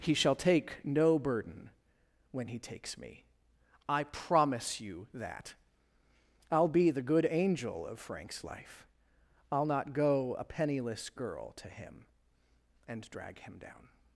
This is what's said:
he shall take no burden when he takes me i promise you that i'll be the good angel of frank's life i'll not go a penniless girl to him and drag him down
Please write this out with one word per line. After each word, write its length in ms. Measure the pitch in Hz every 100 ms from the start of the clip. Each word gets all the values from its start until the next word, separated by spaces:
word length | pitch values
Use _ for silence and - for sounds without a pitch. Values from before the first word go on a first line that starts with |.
he 140 | -
shall 200 | 147 151
take 480 | 135 180 175 - -
no 360 | 147 143 160 160
burden 500 | 135 117 82 85 110 _ _ _ _ _ _
when 160 | 131 113
he 100 | 117
takes 400 | - 92 - -
me 280 | 64 - _ _ _ _ _ _ -
i 160 | 147
promise 760 | 147 - - 165 147 120 - -
you 240 | 107 85 107
that 400 | 135 95 - - - _ _ _ _ _ _ _ _ _
i'll 180 | 160 170
be 220 | 165 175
the 140 | 135
good 240 | 123 160 160
angel 560 | 160 196 160 117 90
of 140 | 78 113
frank's 440 | - 92 - -
life 440 | - - - - - _ _ _ _ _ _
i'll 160 | 143 151
not 260 | 139 147
go 420 | 139 147 139 127 -
a 40 |
penniless 680 | - - 151 139 120 110 -
girl 400 | - 120 76 57
to 160 | - 98
him 400 | - - - - _ _ _ _ _ _ _ -
and 200 | 113 -
drag 300 | - 92 92
him 180 | - 92
down 300 | - - - _ _